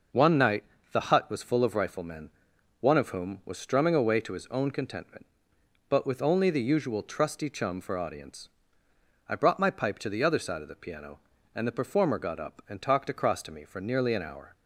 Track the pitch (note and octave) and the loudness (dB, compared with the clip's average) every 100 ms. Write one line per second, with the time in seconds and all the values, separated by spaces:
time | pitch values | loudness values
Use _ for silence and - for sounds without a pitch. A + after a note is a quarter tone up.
0 | _ A#2 D3+ D#3 B2 G#2 _ _ _ A#2 | _ 4 6 6 4 2 _ _ _ -4
1 | - D3 - G#2 - B2 A#2+ G#2 F#2 - | 4 2 2 -10 -2 2 2 2 -2 -4
2 | E2+ D#2+ D#2 _ _ _ _ _ B2 D3+ | -10 -12 -14 _ _ _ _ _ 4 4
3 | A#2 F#2 F2+ G2+ - F#2 - C3 E3 D#3+ | 2 -4 -6 -8 -10 -12 0 2 4 2
4 | A2 A2+ - F2+ - B2+ C#3 C#3 C3 F2 | 2 0 -2 -10 -6 -4 -2 -4 -6 -10
5 | - - - _ _ _ _ _ _ C#3 | -12 -20 -20 _ _ _ _ _ _ 0
6 | - B2+ C#3+ F#3 F#3+ D3+ A#2 D#3 C3 G#2 | 0 0 2 4 4 2 2 0 0 -4
7 | - - D3+ - D3+ - G2+ F2+ - F#2 | -6 -2 -2 0 -8 -4 -4 -4 -4 -4
8 | E2 D2 C#2+ - - _ _ _ _ _ | -4 -8 -14 -18 -20 _ _ _ _ _
9 | _ _ - - D#3 - G3 - A2+ F#2+ | _ _ -8 2 2 4 -2 0 -4 -4
10 | A2 G#2 D#3 D3 - E2 D2 D2+ - D#2 | -6 0 0 0 -2 -8 -8 -14 -12 -12
11 | D2 D2 _ _ _ A2 A#2 A2+ B2 G3+ | -14 -18 _ _ _ -4 -4 -4 0 2
12 | F3+ G2+ F2+ D#2+ D2 - - G2+ - C3+ | 2 0 -4 -6 -10 -12 -16 -10 0 0
13 | - - B2 F2+ - D#2 D2 G2 G2+ C3 | 0 -2 0 0 -6 -16 -12 -10 -2 0
14 | B2 A2 D#2 C#2 C#2 _ | 0 0 -4 -12 -18 _